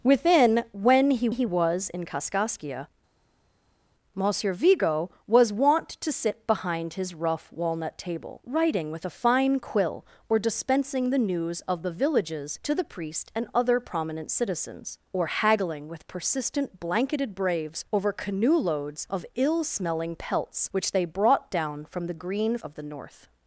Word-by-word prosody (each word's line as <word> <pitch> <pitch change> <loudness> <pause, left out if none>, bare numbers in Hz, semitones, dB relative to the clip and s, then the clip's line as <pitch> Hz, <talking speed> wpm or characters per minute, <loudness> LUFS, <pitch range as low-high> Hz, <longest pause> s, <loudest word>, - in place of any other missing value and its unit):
Within, 260 -4 +6
when 260 +7 +5
he 245 -3 +2
he 245 +2 0
was 180 -1 0
in 175 0 -6
Kaskaskia, 145 - -3 1.3
Monsieur 195 0 0
Vigo 180 - +3 0.2
was 235 0 +6
wont 285 +9 +3
to 310 - -1
sit 225 -5 -2
behind 165 -5 -1
his 185 -2 -5
rough 160 0 -3
walnut 165 -1 -3
table, 170 -3 -8
writing 280 - 0
with 160 +2 -9
a 180 - -4
fine 265 +4 +3
quill, 200 -8 -1 0.2
or 220 0 +3
dispensing 260 +4 0
the 275 - +2
news 170 -6 -1
of 180 -3 -2
the 180 -2 -3
villages 160 - -1
to 295 - +1
the 365 - 0
priest 160 - -7
and 230 - -1
other 245 0 +4
prominent 160 -7 -5
citizens, 190 -9 -3
or 180 -3 0
haggling 185 -10 +1
with 165 -1 -13
persistent 250 - -2
blanketed 235 - -1
braves 170 -4 -2
over 205 0 +2
canoe 205 - +1
loads 150 - -2
of 185 -3 -4
ill 310 +6 +2
smelling 165 - -3
pelts - - -2
which 190 - 0
they 190 -2 +1
brought 200 +11 +2
down 150 -3 -3
from 175 -1 -6
the 165 -2 -7
green 215 +6 -1
of 155 -5 -12
the 150 - -10
north. 150 -2 -13
195 Hz, 155 wpm, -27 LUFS, 165-245 Hz, 1.3 s, Within